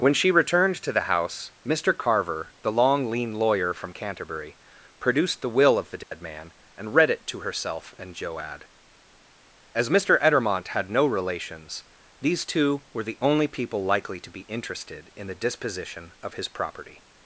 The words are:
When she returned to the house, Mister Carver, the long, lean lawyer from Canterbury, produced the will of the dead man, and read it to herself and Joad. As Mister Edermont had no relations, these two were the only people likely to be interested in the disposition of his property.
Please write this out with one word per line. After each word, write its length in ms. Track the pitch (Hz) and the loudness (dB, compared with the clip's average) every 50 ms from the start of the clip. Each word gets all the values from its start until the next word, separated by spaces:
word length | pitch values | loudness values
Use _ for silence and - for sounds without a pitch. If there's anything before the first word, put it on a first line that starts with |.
When 140 | 120 139 143 | 6 4 4
she 160 | - - 185 | 4 2 4
returned 500 | 175 170 151 - - 175 185 190 180 - | 4 4 4 4 2 2 2 2 0 -2
to 100 | - - | -4 0
the 160 | 110 101 85 | 0 0 0
house, 440 | - 92 85 85 87 - - - - - - - | 2 0 0 0 -2 -6 -10 -14 -16 -18 -10 -2
Mister 300 | 120 156 151 - 196 175 | -2 -2 0 2 0 0
Carver, 600 | - - 123 113 104 92 85 80 78 80 - - - - | 2 2 2 2 2 2 0 -4 -6 -8 -12 -14 -4 -4
the 80 | 110 | 0
long, 400 | 107 117 123 135 139 143 131 113 | 4 4 4 4 4 2 0 -2
lean 220 | 113 120 120 113 107 | -2 -2 -2 -4 -2
lawyer 400 | 107 110 113 107 98 90 90 87 | 0 2 2 2 2 2 -2 -2
from 180 | - - 90 90 | -4 -8 -12 -10
Canterbury, 640 | - 110 104 95 - 87 80 85 78 76 76 - _ - - - - - - _ _ | -8 -8 -8 -8 -8 -10 -8 -8 -10 -10 -12 -16 _ -20 -20 -20 -20 -20 -20 _ _
produced 400 | - 127 123 139 143 - - - | 0 2 2 2 2 0 -2 -4
the 80 | - 123 | -6 0
will 280 | 110 131 143 139 120 | 4 6 6 6 6
of 140 | 104 90 - | 4 0 -4
the 60 | - | -12
dead 260 | 90 - _ 92 80 | -14 -12 _ -14 -14
man, 320 | 85 80 78 78 80 85 - - - - - | -12 -12 -12 -12 -14 -16 -20 -20 -20 -20 -16
and 160 | - 104 107 | -12 -10 2
read 160 | 113 156 160 139 | 4 4 4 4
it 180 | 113 - - - | 2 -4 -4 -12
to 120 | - 101 | -12 -8
herself 540 | 87 101 90 - - 92 82 80 - - - | -8 -6 -6 -6 -6 -6 -6 -8 -10 -14 -16
and 160 | - 98 92 | -14 -14 -14
Joad. 540 | 87 - 90 85 82 78 78 76 71 - - - _ - _ _ _ _ _ _ _ _ _ _ _ _ _ _ _ _ _ - | -10 -8 -8 -6 -6 -8 -10 -10 -12 -14 -16 -20 _ -20 _ _ _ _ _ _ _ _ _ _ _ _ _ _ _ _ _ -4
As 160 | - 117 123 117 | -2 -2 0 4
Mister 300 | 160 196 - - 180 139 | 4 2 6 6 4 6
Edermont 480 | 139 156 147 135 117 107 98 92 90 | 6 6 6 6 4 4 0 0 -2
had 240 | - - 107 95 92 | -2 -2 -2 -2 2
no 160 | 104 127 151 | 2 2 2
relations, 760 | 143 113 98 92 92 90 87 - - 85 80 78 78 - - - _ - - - - _ - | 4 2 0 0 -2 -4 -4 -6 -10 -12 -16 -14 -14 -14 -14 -14 _ -20 -20 -20 -20 _ -4
these 240 | 127 151 180 160 - | 0 0 0 0 -4
two 380 | - - 165 147 143 143 139 - - | -2 0 2 2 2 0 -2 -6 -8
were 100 | - 117 | -8 -6
the 140 | 104 110 110 - | -6 -6 -4 0
only 240 | - 143 147 151 151 | 2 2 4 4 2
people 380 | 143 - - 123 117 - 104 95 | 0 -2 -6 -6 -4 -2 -2 0
likely 360 | 95 98 101 - - 98 90 | 0 0 0 0 -6 -10 -10
to 80 | - - | -10 -14
be 120 | 85 95 | -14 -16
interested 680 | 90 - 110 117 113 - 90 - - - 78 73 78 - _ | -10 -8 -8 -8 -6 -8 -10 -10 -10 -12 -14 -16 -16 -18 _
in 120 | - 101 95 | -12 -10 -10
the 140 | 95 90 | -8 -2
disposition 680 | - - - - - 117 92 90 82 - - 98 85 87 - _ | -2 -4 -2 -2 -8 -6 -6 -6 -8 -10 -12 -14 -14 -16 -20 _
of 140 | - 101 - | -12 -10 -8
his 120 | - 92 | -8 -8
property. 560 | - - - 90 78 - - - - - - _ _ _ _ _ | -8 -4 -6 -6 -6 -6 -12 -16 -16 -18 -20 _ _ _ _ _